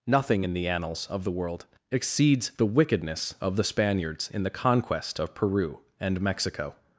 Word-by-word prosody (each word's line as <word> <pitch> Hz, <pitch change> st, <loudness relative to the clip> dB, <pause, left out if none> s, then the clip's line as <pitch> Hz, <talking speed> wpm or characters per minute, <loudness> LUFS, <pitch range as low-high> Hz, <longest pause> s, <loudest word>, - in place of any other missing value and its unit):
Nothing 120 Hz, -7 st, +3 dB
in 90 Hz, -1 st, -2 dB
the 90 Hz, 0 st, -1 dB
annals 80 Hz, -2 st, -3 dB
of 100 Hz, -2 st, -5 dB
the 95 Hz, -, -1 dB
world 85 Hz, -1 st, -5 dB, 0.3 s
exceeds 135 Hz, 0 st, +3 dB
the 115 Hz, -, +2 dB
wickedness 85 Hz, -, +2 dB
of 95 Hz, 0 st, -2 dB
the 110 Hz, -, +3 dB
Spaniards 100 Hz, -7 st, 0 dB
in 105 Hz, -, -3 dB
the 95 Hz, -, -1 dB
conquest 125 Hz, +1 st, +1 dB
of -, -, -4 dB
Peru 95 Hz, -8 st, 0 dB, 0.2 s
and 95 Hz, -1 st, -1 dB
Mexico. 95 Hz, -1 st, -2 dB
95 Hz, 170 wpm, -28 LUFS, 90-115 Hz, 0.3 s, Nothing